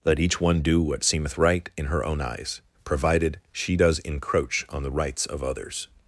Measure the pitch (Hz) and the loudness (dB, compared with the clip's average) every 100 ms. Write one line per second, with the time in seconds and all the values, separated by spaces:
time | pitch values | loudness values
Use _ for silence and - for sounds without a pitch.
0 | - 76 87 - 85 85 78 82 78 69 | 2 2 2 2 2 2 4 4 2 0
1 | - 80 73 - 85 90 - - 73 78 | 0 0 -4 2 2 2 -4 -8 -4 -2
2 | 78 76 64 58 - - _ _ - 71 | -2 -4 -4 -8 -10 -12 _ _ -6 0
3 | 80 82 80 - _ - - 90 87 76 | 2 2 2 -4 _ -8 -2 4 4 4
4 | - 73 - 87 64 - - 71 69 71 | -4 -6 0 -2 0 -6 -6 -6 -4 -4
5 | 73 64 - 73 65 65 - - - _ | -4 -4 -6 -4 -4 -6 -8 -12 -14 _